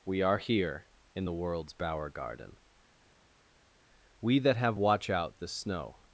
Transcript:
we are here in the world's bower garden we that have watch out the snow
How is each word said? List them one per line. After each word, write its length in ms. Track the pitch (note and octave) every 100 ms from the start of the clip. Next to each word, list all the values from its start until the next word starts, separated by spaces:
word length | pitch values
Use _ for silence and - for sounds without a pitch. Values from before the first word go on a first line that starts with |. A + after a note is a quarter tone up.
we 200 | - F#2+
are 160 | F#2+ G2
here 480 | - A2 F2 C#2+ - _ _
in 120 | F#2+
the 80 | F#2
world's 400 | E2+ F2 E2+ D#2
bower 360 | - E2+ D#2+ D2+
garden 460 | C#2+ B1 A#1+ G1+ - _ _ _ _ _ _ _ _ _ _ _ _ _ - _ _
we 200 | A2+ C3+
that 160 | C3 A#2
have 200 | A#2+
watch 360 | G#2 G#2 G#2 -
out 280 | F#2 D#2+ -
the 80 | E2+
snow 500 | - G#2+ F2+ C2+ - -